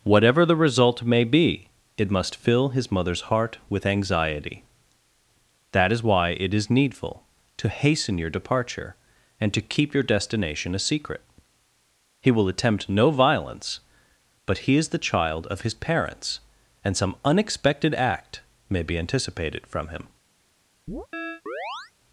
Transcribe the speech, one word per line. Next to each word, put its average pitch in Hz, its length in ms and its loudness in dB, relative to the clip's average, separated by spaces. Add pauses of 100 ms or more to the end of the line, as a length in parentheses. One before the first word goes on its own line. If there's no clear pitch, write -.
Whatever 110 440 6
the 165 80 4
result 123 480 4
may 120 200 4
be, 120 460 2 (260)
it 104 140 -2
must 92 260 0
fill 123 340 2
his 123 220 -4
mother's 90 380 -2
heart 113 300 0 (100)
with 98 160 -4
anxiety. 82 800 -2 (1080)
That 95 180 4
is 117 100 0
why 95 300 2
it 92 240 -2
is 107 160 -2
needful - 560 -2 (300)
to - 120 -2
hasten 147 480 0
your 82 140 -4
departure, - 640 -4 (440)
and 107 140 0
to 107 80 -2
keep 147 320 -2
your 139 100 2
destination 98 720 -2
a 98 60 -4
secret. - 420 -4 (960)
He 131 120 4
will 110 160 4
attempt 101 420 -2
no 107 220 4
violence; 127 720 0 (680)
but 98 120 0
he 131 160 2
is 156 140 0
the 170 80 -4
child 82 500 -2
of 101 140 -8
his 113 140 -4
parents - 640 -6 (440)
and 98 140 -2
some 95 260 -2
unexpected 147 680 0
act - 480 -4 (280)
may 90 120 -2
be 82 160 -4
anticipated 85 720 -4
from 78 220 -8
him." 80 220 -14 (2000)